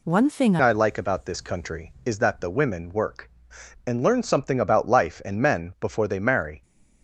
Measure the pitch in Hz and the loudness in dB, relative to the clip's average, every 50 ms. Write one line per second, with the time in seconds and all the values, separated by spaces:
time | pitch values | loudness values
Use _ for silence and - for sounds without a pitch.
0 | _ 165 165 202 254 294 - - 269 226 185 160 135 120 110 107 110 107 - - | _ 2 2 4 4 2 2 2 2 4 4 6 4 4 6 4 2 2 0 -2
1 | 90 101 95 87 - - 87 - - - 104 90 82 - 82 80 85 - - - | -2 -2 -4 -2 -4 -8 -10 -8 -6 -8 -8 -8 -6 -8 -10 -10 -10 -16 -20 -8
2 | - 127 107 101 117 107 - - 92 87 90 127 151 127 92 85 85 87 92 107 | -6 -6 -2 0 0 0 0 -2 -8 -4 -2 -2 -2 -2 -2 -6 -10 -6 -4 -4
3 | 101 73 - - - - _ _ - _ - - - - - - - 123 120 120 | -4 -4 -6 -14 -20 -20 _ _ -20 _ -20 -20 -20 -20 -20 -10 -6 -4 -4 0
4 | 131 190 240 254 - - 180 147 135 - 139 127 107 - 117 104 - 82 117 127 | 2 2 2 0 0 0 -2 -2 0 -2 -2 0 2 2 2 2 4 4 2 2
5 | 95 78 - - - 98 98 104 131 147 120 87 85 90 95 _ - 107 - - | 2 0 -6 -12 -10 -8 -4 0 0 0 0 0 -6 -10 -10 _ -8 -6 -2 -2
6 | 107 98 104 95 101 123 131 110 80 76 76 - _ _ _ _ _ _ _ _ | -2 -2 -2 -2 -2 0 0 -2 -2 -6 -12 -16 _ _ _ _ _ _ _ _